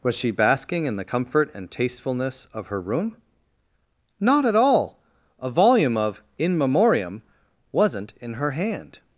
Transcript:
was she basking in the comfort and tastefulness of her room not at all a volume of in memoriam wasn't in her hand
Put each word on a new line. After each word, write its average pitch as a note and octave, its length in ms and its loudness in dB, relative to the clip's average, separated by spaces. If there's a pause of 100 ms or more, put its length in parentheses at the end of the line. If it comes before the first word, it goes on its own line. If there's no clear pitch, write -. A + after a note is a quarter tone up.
was B2 120 0
she A#2+ 160 -2
basking C#3 540 0
in A#2+ 100 -4
the G2 100 -6
comfort B2+ 500 -2
and F#2 160 -12
tastefulness B2+ 840 -6
of G#2 140 -10
her G2 140 -6
room D#3+ 360 -4 (1040)
not C4+ 240 2
at A3 100 2
all A3 460 2 (400)
a B2+ 80 -4
volume E3 480 4
of G#2+ 260 -2 (140)
in F3 200 0
memoriam C3 640 2 (480)
wasn't C3 500 -2
in A#2 140 -10
her C#3+ 160 -4
hand C#3 480 -6 (200)